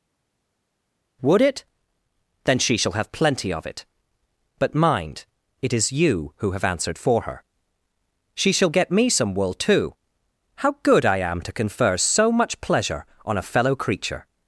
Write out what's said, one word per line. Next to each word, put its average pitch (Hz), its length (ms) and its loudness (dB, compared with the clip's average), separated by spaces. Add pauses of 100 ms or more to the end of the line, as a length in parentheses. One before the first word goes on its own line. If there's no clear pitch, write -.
(1200)
"Would 170 200 4
it? 269 240 0 (800)
Then 131 140 2
she 113 180 0
shall 98 160 -2
have 107 200 -4
plenty 131 400 -2
of 80 140 -6
it; - 200 -12 (720)
but 131 160 -2
mind, 123 500 -2 (360)
it 123 120 -2
is 113 180 0
you 127 440 0
who 101 160 -2
have 98 120 -4
answered 87 340 -4
for 113 240 0
her. 71 240 -10 (920)
She - 180 0
shall 180 180 2
get 175 220 0
me 226 180 2
some 101 260 0
wool 95 180 -2
too; 143 400 0 (640)
how 285 240 -2
good 196 240 4
I 98 120 4
am 87 240 -4
to - 180 -10
confer 104 380 0
so 220 340 2
much 233 300 -2
pleasure 104 440 -2 (220)
on 104 100 0
a 90 100 -4
fellow 131 280 2
creature! - 500 -6 (220)